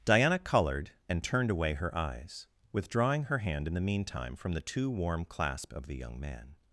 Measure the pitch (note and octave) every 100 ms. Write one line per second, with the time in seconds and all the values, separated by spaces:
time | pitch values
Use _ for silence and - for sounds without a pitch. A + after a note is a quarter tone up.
0 | - A2 C#3+ F#3 - B2 D#2 C#2 D2 _
1 | - F2 - B2+ A#2+ F2 D#2+ D2 E2+ E2
2 | D#2 A#1+ D#2 - - _ _ G2+ - A#2+
3 | B2 D3 C#3+ C#3 F#2 D2 D2+ F2 F#2+ G2+
4 | G2 - B1 B1 F#2 E2 - B2+ C3+ A2+
5 | E2+ E2 E2+ - D2+ C2+ - - C#2+ C2
6 | B1 B1 C#2+ B1 B1 D2 _